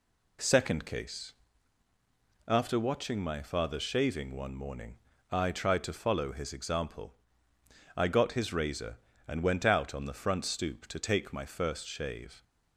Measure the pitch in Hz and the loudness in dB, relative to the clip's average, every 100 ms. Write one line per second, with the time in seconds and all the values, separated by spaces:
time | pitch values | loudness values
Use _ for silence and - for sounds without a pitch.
0 | _ _ _ - - 127 - 78 - 58 | _ _ _ -6 4 4 4 -2 -2 -6
1 | 58 - - _ _ _ _ _ _ _ | -6 -12 -14 _ _ _ _ _ _ _
2 | _ _ _ _ - 117 123 120 117 139 | _ _ _ _ 2 2 4 2 2 -2
3 | - 113 85 73 71 90 80 71 - 123 | -2 -2 0 -2 0 0 2 0 0 2
4 | 135 80 67 65 67 67 69 64 57 60 | 2 0 -6 -6 -8 -6 -8 -8 -12 -16
5 | _ _ _ 92 92 87 95 92 - 85 | _ _ _ 0 0 2 2 2 2 -2
6 | 113 92 69 67 71 69 - 82 80 - | 0 2 0 -4 -8 -8 -2 -2 -2 -8
7 | 52 _ _ _ _ _ _ - - - | -14 _ _ _ _ _ _ -20 -12 -2
8 | 90 117 - 127 107 85 76 67 57 - | 4 4 4 2 0 0 0 -2 -8 -12
9 | _ _ - 80 90 92 110 95 69 71 | _ _ -6 2 2 4 6 6 2 -6
10 | 69 - 101 92 - - 82 57 - - | -6 -2 0 0 -2 -2 -4 -4 -10 -8
11 | - 101 - 71 69 - 85 76 - - | 0 0 0 -8 -8 -2 0 0 -8 -6
12 | 71 57 58 - _ _ _ | -6 -6 -12 -18 _ _ _